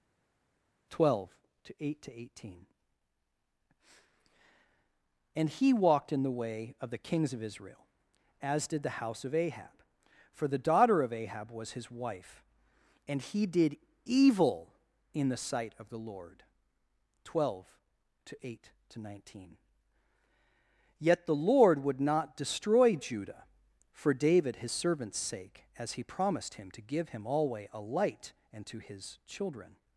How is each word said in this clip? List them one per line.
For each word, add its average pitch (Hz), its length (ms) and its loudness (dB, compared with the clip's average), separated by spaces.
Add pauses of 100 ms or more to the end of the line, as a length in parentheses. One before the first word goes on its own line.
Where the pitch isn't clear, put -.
(880)
Twelve 120 500 2 (240)
to - 160 -18
eight 151 240 -6
to 117 160 -14
eighteen 98 460 -16 (2750)
And 156 140 2
he 269 220 2
walked 175 400 4
in 139 120 0
the 135 80 0
way 113 500 -6
of 123 80 -8
the 117 80 -6
kings 156 340 0
of 113 120 -8
Israel, 101 420 -14 (560)
as 147 260 -2
did 147 160 -4
the 123 140 -4
house 113 260 -8
of 135 120 -4
Ahab: 160 480 -4 (480)
for - 160 -4
the 139 100 -2
daughter 175 460 4
of 117 100 -4
Ahab 113 380 -10
was 110 220 -10
his 120 180 -10
wife: 117 520 -10 (640)
and 139 140 -4
he 208 240 -4
did 160 320 2 (260)
evil 202 680 6 (400)
in 139 160 2
the 120 80 -2
sight 117 400 -6
of 107 120 -18
the 117 100 -10
LORD. 95 440 -14 (800)
Twelve 113 540 -4 (480)
to - 160 -16
eight 120 300 -12 (180)
to 113 100 -14
nineteen 98 580 -16 (1400)
Yet 165 300 2
the 156 80 4
LORD 175 480 6
would 135 180 -2
not 147 340 0
destroy 220 600 4
Judah 107 480 -8 (480)
for - 220 0
David 147 440 2
his 120 140 -8
servant's 147 480 -4
sake, - 460 -10 (120)
as 120 180 -10
he 120 100 -8
promised 185 500 -4
him 98 160 -14
to - 100 -18
give 143 280 -6
him 107 180 -10
alway 123 480 -2
a 110 60 -10
light, 127 520 -4 (200)
and 107 120 -14
to - 140 -14
his 101 480 -16
children. 127 520 -10 (200)